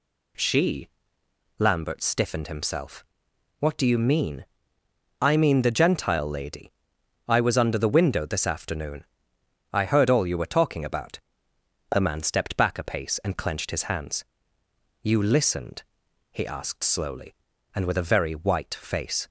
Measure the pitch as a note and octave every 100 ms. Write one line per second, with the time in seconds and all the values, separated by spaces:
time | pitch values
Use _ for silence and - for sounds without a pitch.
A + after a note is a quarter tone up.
0 | _ _ _ - - C3 E3+ C#2+ - _
1 | _ _ _ _ _ _ G#2+ F2 D#2+ D#2
2 | - - G#2 E2 D2+ D2+ - D2+ C2+ -
3 | _ _ _ _ _ _ D3+ - B2+ A#2
4 | A#2 D#3 F#2+ C#2 - _ _ _ _ _
5 | _ _ C3+ D#3 D#3 C#3 A#2+ A2+ E3+ F3
6 | - E2 D2 D2 C#2 - - _ _ _
7 | _ _ - A#2 A#2+ A#2 A#2 G#2+ G#2+ C#3
8 | F3 F#2+ D2+ G2 F#2 D#2 - D#2+ D2+ C#2+
9 | - _ _ _ _ _ _ G2+ F#2+ C#3+
10 | B2 B2+ F#2 E2+ E2 E3 E3 - C#2+ D2+
11 | B1+ - _ _ _ _ _ _ _ G2+
12 | F#2 D#2 - G2 - - G#2+ - E2+ D2
13 | C2+ - G2+ F2+ F2+ D#2 - E2 - F2
14 | D2 - - _ _ _ _ _ _ _
15 | G#2+ A2 G2+ C#3+ - - A#1+ - - _
16 | _ _ _ - - C#2 - - - -
17 | D2+ C2 D2 _ _ _ _ G#2 F2 F2+
18 | E2 G#2+ D#2+ D#2 F2+ E2+ C#2+ - - E2+
19 | C2 - -